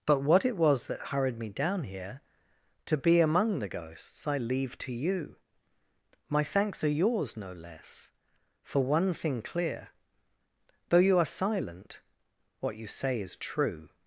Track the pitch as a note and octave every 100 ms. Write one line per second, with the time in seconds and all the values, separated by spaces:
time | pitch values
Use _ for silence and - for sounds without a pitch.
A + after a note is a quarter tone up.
0 | - C#3 C#3 F#3 - G3 D#3+ C3 - A#2+
1 | - C#3 C3+ A#2 A2 G#2 D#3 G3 A2+ F#2+
2 | F#2 B2+ _ _ _ _ _ _ - D3
3 | E3+ E3+ D#3 E3 A3+ E3 G2+ F2+ D#2+ -
4 | - - D3+ C#3+ A#2 C3 C3 - - A#2+
5 | D#3 F#3+ D3 - _ _ _ _ _ _
6 | _ _ _ D3 D3 G3 G#3 - D3+ D3
7 | G3+ A#3 C3+ - G2 F2+ E2+ D#2+ - -
8 | - _ _ _ _ _ - C#3+ C3 D#3
9 | F#3+ E3 D#3+ B2 - E3+ E3+ G2 F#2 _
10 | _ _ _ _ _ _ _ _ _ F3
11 | F#3+ F3+ D#3+ - G3 G#3+ G2+ E2+ - -
12 | _ _ _ _ _ _ B2+ G#2+ G#2+ -
13 | C3+ B2 F#2 - - - C3+ D#2 D#2 _